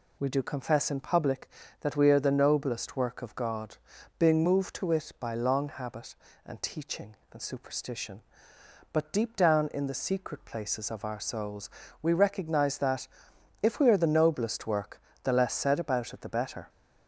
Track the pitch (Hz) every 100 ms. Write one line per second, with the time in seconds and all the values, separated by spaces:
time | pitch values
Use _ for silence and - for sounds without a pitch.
0 | _ _ 139 135 - 139 - 147 - 139
1 | - 175 147 135 - - - _ 147 147
2 | 143 143 139 139 143 151 143 113 - -
3 | 123 - 113 - 117 110 110 - _ -
4 | - _ 165 160 165 190 185 - 175 160
5 | - - 120 117 123 135 143 - 123 120
6 | - - - _ - - - - - -
7 | 104 110 _ 120 - 127 - - - 117
8 | - 101 _ _ - - - - - 175
9 | - 208 226 - 175 156 151 - 139 135
10 | - 190 - - - 113 104 - 107 107
11 | 107 107 - 113 104 104 - - - -
12 | 165 170 196 - 160 156 143 - 135 131
13 | - - - _ _ _ 226 - 269 196
14 | 160 156 165 147 113 - - 104 101 -
15 | _ _ - 123 123 - 139 143 - 123
16 | 117 - - 113 131 - - _ _ _